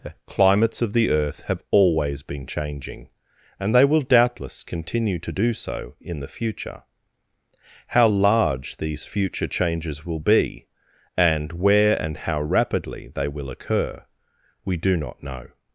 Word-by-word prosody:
The - - -11
climates 100 +5 +3
of 110 -3 0
the 115 -1 +3
earth 75 -1 -1
have - - -3
always 80 -8 +3
been 70 -3 -8
changing, 75 -1 -6 0.5
and 100 +5 0
they 125 +2 +9
will 155 +2 +3
doubtless 125 -2 +2
continue 90 +3 -2
to - - -6
do 115 +5 +1
so - - -5
in 85 -4 -7
the 70 - -9
future. 115 -2 -5 1.0
How 120 -2 +5
large 100 - +2
these 75 -2 -4
future 100 -2 -2
changes 80 -3 -2
will 80 -2 -3
be, 105 +8 +2 0.5
and 80 -3 +2
where 105 +4 +4
and 75 0 -4
how 75 -3 -2
rapidly 75 - -1
they 70 +1 -2
will 70 -2 -6
occur, - - -3 0.6
we 95 -2 0
do 95 +1 +1
not 75 - -7
know. 65 -3 -9
85 Hz, 150 wpm, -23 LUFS, 75-105 Hz, 1.0 s, they